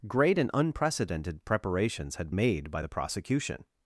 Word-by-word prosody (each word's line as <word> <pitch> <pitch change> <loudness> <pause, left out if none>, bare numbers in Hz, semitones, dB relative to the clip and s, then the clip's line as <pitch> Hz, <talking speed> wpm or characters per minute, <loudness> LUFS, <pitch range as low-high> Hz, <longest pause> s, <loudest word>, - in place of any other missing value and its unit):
Great 145 - +5
and 135 -8 +3
unprecedented 130 - 0
preparations 95 -7 0
had 85 -3 -7
made 95 -8 +1
by - - -4
the - - -6
prosecution. 140 +2 -3
110 Hz, 140 wpm, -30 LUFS, 85-140 Hz, -, Great